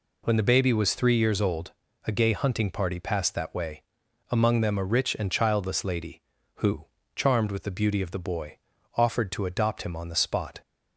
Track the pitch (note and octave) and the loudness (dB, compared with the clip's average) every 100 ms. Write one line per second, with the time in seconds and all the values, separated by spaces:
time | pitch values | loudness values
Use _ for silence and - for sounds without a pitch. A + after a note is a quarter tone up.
0 | _ _ - A2+ G#2 B2+ B2+ A2 G#2 - | _ _ 0 2 4 4 4 2 0 2
1 | B2 A#2+ A2 G2 G2+ E2 E2+ _ _ _ | 2 4 2 2 0 -2 -6 _ _ _
2 | - G#2 A2+ G#2 C#3 A#2 G#2 - F#2 F2 | -6 2 2 2 0 0 -2 0 -2 -2
3 | - G#2 - - D#2+ F2+ E2 D2+ _ _ | -2 -2 -2 -4 -6 -4 -6 -8 _ _
4 | _ _ _ A#2+ A#2 A#2 A2 G2+ F#2+ A#2+ | _ _ _ 2 4 4 2 0 0 0
5 | - - G2+ - A2+ G#2+ F#2+ E2 F#2+ F2 | 0 -4 -2 0 0 0 -2 -4 -2 -4
6 | D#2 - _ _ _ - G#2+ D2+ - _ | -6 -14 _ _ _ -2 -2 -2 -10 _
7 | _ - C#3 A#2+ G#2+ G2 G2+ F#2 G#2 G2+ | _ -4 0 2 0 -4 -6 -2 0 0
8 | F2 F#2+ F2 E2+ D2+ - _ _ _ - | -4 -6 -4 -6 -6 -14 _ _ _ 0
9 | A#2 - G2 - F#2+ F2 A2 - G2+ E2 | 2 2 -2 -2 -4 0 -2 -2 -8 -6
10 | E2+ E2+ - G2+ D2+ - _ _ _ | -6 -4 -2 -2 -4 -12 _ _ _